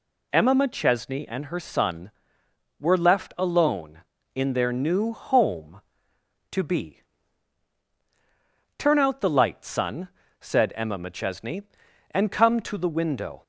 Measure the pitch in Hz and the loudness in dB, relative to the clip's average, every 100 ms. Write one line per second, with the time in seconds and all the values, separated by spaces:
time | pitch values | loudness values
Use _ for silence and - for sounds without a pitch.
0 | _ _ _ 147 233 269 277 - 139 120 | _ _ _ 2 4 4 2 0 0 0
1 | - 135 - 123 143 175 - - 101 82 | -2 -8 -6 -8 -6 -10 -4 0 0 -2
2 | 90 _ _ _ _ _ _ _ 151 180 | -12 _ _ _ _ _ _ _ 0 4
3 | 170 190 - - 180 170 156 98 78 80 | 4 2 -2 -4 0 2 2 0 -8 -18
4 | _ _ _ 131 135 127 123 123 147 180 | _ _ _ -4 0 0 0 0 0 0
5 | 226 220 - 262 147 87 78 92 _ _ | -2 -6 2 2 2 -2 -10 -20 _ _
6 | _ _ _ _ _ - 147 175 82 - | _ _ _ _ _ -4 -2 -4 -4 -14
7 | _ _ _ _ _ _ _ _ _ _ | _ _ _ _ _ _ _ _ _ _
8 | _ _ _ _ _ _ _ - 285 294 | _ _ _ _ _ _ _ -2 2 4
9 | 269 269 190 143 110 - - - 90 120 | 2 0 0 4 2 0 -8 -4 -4 -6
10 | 185 _ _ _ - 131 107 - 110 98 | -10 _ _ _ 0 2 2 0 -4 -4
11 | 90 - 104 92 113 180 202 _ _ _ | -6 -4 -6 -4 -8 -8 -10 _ _ _
12 | _ 180 208 - 226 233 - 202 175 156 | _ -2 -2 4 4 4 -4 -4 -2 0
13 | 165 123 92 71 | -2 -2 -6 -8